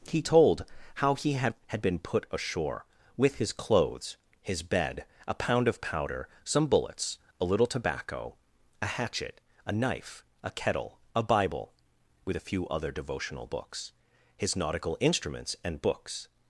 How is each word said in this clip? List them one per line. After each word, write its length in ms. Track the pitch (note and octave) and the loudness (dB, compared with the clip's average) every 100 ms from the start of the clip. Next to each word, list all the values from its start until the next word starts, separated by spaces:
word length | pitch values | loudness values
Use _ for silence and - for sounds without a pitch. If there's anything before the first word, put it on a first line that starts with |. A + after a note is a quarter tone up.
| - | -2
He 160 | E3 | -2
told 420 | - E3 C3+ E2 - - - | 6 8 10 6 -2 -14 -16
how 180 | - C#3 | 0 0
he 200 | C#3 D3 | 2 0
had 200 | C3+ B2 - - | 0 -2 -4 -8
had 120 | A2 | -2
been 200 | G2+ F2 | -2 -2
put 260 | - - - | -2 -2 -2
ashore 560 | - - F2 D2+ A#1 - _ _ - | -6 -4 -2 -2 -4 -12 _ _ 2
with 180 | C3+ | 2
his 180 | - A2 | 2 -4
clothes, 640 | - - G#2 C#2 B1+ - - _ _ | -4 4 6 6 -2 -12 -14 _ _
his 220 | - F2 | -6 -6
bed, 420 | E2+ F#2+ C#2+ - - _ - | 0 0 0 -6 -14 _ -8
a 80 | |
pound 320 | - - B2 A#2+ | -4 0 2 2
of 120 | - | 0
powder, 480 | - D#2+ C#2+ B1+ - - | -6 -4 -4 -6 -10 -14
some 220 | - D3 | -2 0
bullets, 540 | D3+ G2+ A#1+ - - - _ _ | 4 4 4 -6 -8 -8 _ _
a 60 | |
little 220 | F2+ G2+ A#2+ | 0 2 2
tobacco, 680 | B2+ G#2 C#2 - B1+ A#1 - _ _ _ _ | 2 -2 -4 -8 -8 -10 -14 _ _ _ _
a 60 | G2+ | -6
hatchet, 540 | - A#2 - - - _ _ | -4 -4 -4 -8 -12 _ _
a 80 | - | -6
knife, 540 | G#2 B2+ D2+ - - _ _ | -2 -2 -4 -8 -18 _ _
a 80 | G#2+ | -10
kettle, 480 | - - D#2 A1 - _ | -2 -2 -2 -6 -14 _
a 60 | A2+ | -4
Bible, 540 | - G#2+ F#2+ D2 G#1 _ _ _ _ _ | 2 4 4 -2 -10 _ _ _ _ _
with 120 | - | -6
a 120 | F2 - | -6 -2
few 220 | F#2+ F2 | -4 -2
other 240 | D#2 D2+ | -2 -2
devotional 560 | C#2+ C#2 C#2 - C2 A#1+ | -6 -6 -6 -6 -8 -6
books, 480 | C#2 - - - _ _ _ _ - | -8 -8 -12 -14 _ _ _ _ -6
his 180 | G2+ | -4
nautical 440 | F#2 D#2 E2 E2+ D#2+ | 0 -2 -2 -4 0
instruments 560 | C#3+ F3 F2 B1+ - - | 2 2 -4 -8 -8 -8
and 160 | F2 D2+ | -6 0
books. 480 | G#2 - - - - _ | 0 -2 -8 -14 -14 _